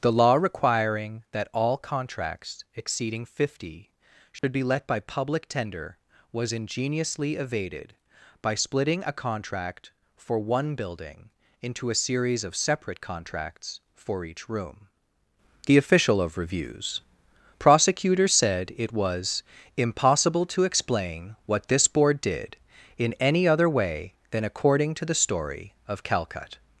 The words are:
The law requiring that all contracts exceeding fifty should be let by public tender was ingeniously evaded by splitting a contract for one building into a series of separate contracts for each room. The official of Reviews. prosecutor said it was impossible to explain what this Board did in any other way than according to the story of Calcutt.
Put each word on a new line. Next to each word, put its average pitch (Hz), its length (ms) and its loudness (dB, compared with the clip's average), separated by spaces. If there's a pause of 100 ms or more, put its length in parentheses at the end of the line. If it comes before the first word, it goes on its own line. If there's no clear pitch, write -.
The 120 100 4
law 117 220 6
requiring 110 880 0 (100)
that 104 220 -4
all 117 240 2
contracts - 840 -8 (100)
exceeding 113 500 -6
fifty 92 680 -6 (400)
should 135 200 -4
be 135 120 -2
let 131 240 -2
by 113 120 0
public 143 480 -4
tender 90 500 -8 (340)
was 117 200 -2
ingeniously 143 840 -4
evaded 104 580 -6 (480)
by 110 140 0
splitting 147 500 0
a 147 80 -4
contract 101 760 -8 (240)
for - 240 -4
one 127 340 -2
building 85 560 -10 (320)
into 120 300 -4
a 110 100 0
series 123 420 0
of 95 120 -8
separate - 440 -2
contracts 82 800 -10 (140)
for 95 320 -6
each - 240 -14
room. 101 380 -8 (800)
The 139 100 8
official 139 420 6
of 85 160 -2
Reviews. 85 680 -6 (580)
prosecutor 185 680 6
said 92 500 0
it 113 140 -4
was 95 520 -2 (340)
impossible 139 680 2
to 185 160 0
explain 98 720 -2 (100)
what 104 220 0
this 135 200 4
Board 147 340 4
did - 360 -4 (400)
in 117 220 0
any 160 280 4
other 165 220 4
way 90 460 -2 (160)
than 110 120 -2
according 147 520 2
to - 100 -8
the - 80 -4
story 78 640 -2 (120)
of 101 140 -6
Calcutt. - 560 -4 (240)